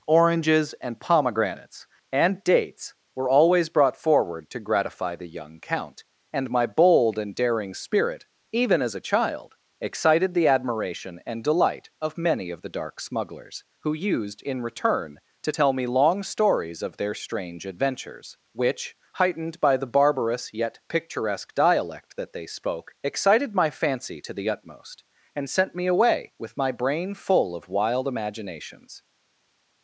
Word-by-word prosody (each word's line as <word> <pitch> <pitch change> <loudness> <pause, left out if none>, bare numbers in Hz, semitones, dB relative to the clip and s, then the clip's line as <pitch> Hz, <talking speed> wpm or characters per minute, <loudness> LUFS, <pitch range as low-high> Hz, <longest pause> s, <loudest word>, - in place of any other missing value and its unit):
Oranges, 155 -1 +4
and 120 -2 -8
pomegranates, 125 -10 0 0.2
and 180 +8 +2
dates, 180 - +1 0.2
were 130 0 -2
always 165 +5 +6
brought 140 -5 +4
forward 85 - +1
to 125 - -7
gratify 100 -4 -2
the 90 +1 -11
young 80 -1 -13
Count, - - -5 0.3
and 135 -2 -2
my 120 0 +2
bold 125 - +5
and 105 -2 -6
daring 115 -6 0
spirit, 475 - -1 0.3
even 240 +2 +3
as - - -2
a - - -7
child, - - -1 0.2
excited 165 +3 +2
the 170 -3 +4
admiration 110 -9 -1
and 115 -1 -6
delight 155 +4 +1
of 155 +1 -4
many 165 - 0
of 85 -2 -9
the - - -9
dark - - -7
smugglers, - - -7 0.2
who 150 - -2
used, 120 - -3
in 130 -3 -4
return, 95 -10 -2 0.2
to 155 - -1
tell 145 -3 +3
me 130 -1 -2
long 150 +10 +3
stories 190 - 0
of - - -6
their 105 0 -3
strange 85 -1 -7
adventures, 130 +8 -5 0.2
which, - - -2 0.2
heightened 165 -2 0
by 140 -3 +5
the 135 +1 -5
barbarous 125 -3 +2
yet 115 +1 -4
picturesque 130 - -3
dialect - - +1
that - - -8
they 80 - -9
spoke, - - -6
excited 205 - +3
my 160 -5 +3
fancy 135 -3 -3
to - - -10
the - - -4
utmost, - - -8 0.3
and 140 -2 -4
sent 185 +2 +1
me 180 0 -3
away 200 +7 +3
with 115 - -11
my 135 -1 +1
brain 150 +11 -2
full 190 - +1
of 85 - -11
wild 115 +6 0
imaginations. 105 - -7
135 Hz, 155 wpm, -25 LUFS, 110-165 Hz, 0.3 s, always